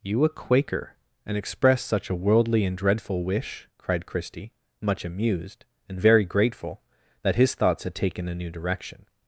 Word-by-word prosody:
"You 105 +8 0
a - - +3
Quaker, 135 -3 -1 0.3
and 105 0 -3
express 130 +5 +3
such 105 -4 -2
a 95 - -1
worldly 110 +3 +3
and 95 0 -3
dreadful 100 -2 0
wish?" 95 +4 -4
cried - - -3
Christie, - - -8 0.3
much 100 -3 -2
amused, 95 0 -3 0.2
and 95 - -8
very 110 +1 +7
grateful 100 +5 -1 0.4
that - - +1
his 130 +2 +4
thoughts - - +1
had - - -6
taken 90 -1 -3
a 85 - -5
new 90 -1 -6
direction. 90 +3 -6
100 Hz, 170 wpm, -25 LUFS, 90-115 Hz, 0.4 s, very